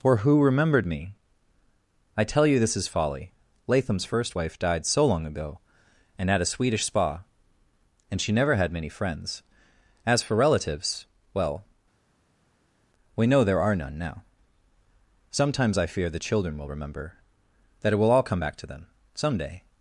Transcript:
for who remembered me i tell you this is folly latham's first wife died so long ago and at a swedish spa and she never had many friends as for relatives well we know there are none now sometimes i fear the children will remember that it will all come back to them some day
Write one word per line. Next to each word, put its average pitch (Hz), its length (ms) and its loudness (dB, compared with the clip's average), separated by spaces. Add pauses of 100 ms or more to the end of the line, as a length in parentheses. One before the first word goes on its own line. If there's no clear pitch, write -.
for 131 160 6
who 147 240 4
remembered 139 460 4
me 82 260 -6 (1040)
i 107 60 0
tell 151 240 2
you 143 100 4
this 113 180 2
is 95 120 -4
folly 76 460 -4 (340)
latham's 120 360 0
first - 320 -4
wife 82 240 -4
died 85 300 -2
so 147 180 2
long 85 220 0
ago 76 320 -10 (580)
and 95 140 -2
at 98 100 2
a 87 40 0
swedish 113 400 -2
spa 82 400 -2 (840)
and 98 120 -4
she - 100 -4
never 131 240 2
had 90 160 2
many 80 180 -6
friends 90 540 -8 (640)
as 117 160 2
for 107 140 -2
relatives 110 680 0 (280)
well 82 300 -2 (1500)
we 113 100 2
know 135 160 6
there 95 180 4
are 104 140 2
none 73 240 -6
now 82 240 -8 (1080)
sometimes 131 440 2
i 87 120 2
fear 90 200 -2
the 78 120 -4
children 90 360 -2
will 73 140 -10
remember 73 460 -10 (680)
that 107 140 2
it - 20 4
will 110 160 4
all 127 100 6
come 95 200 -2
back 76 180 -4
to - 80 -16
them 73 220 -16 (260)
some 151 240 -2
day 82 280 -8 (160)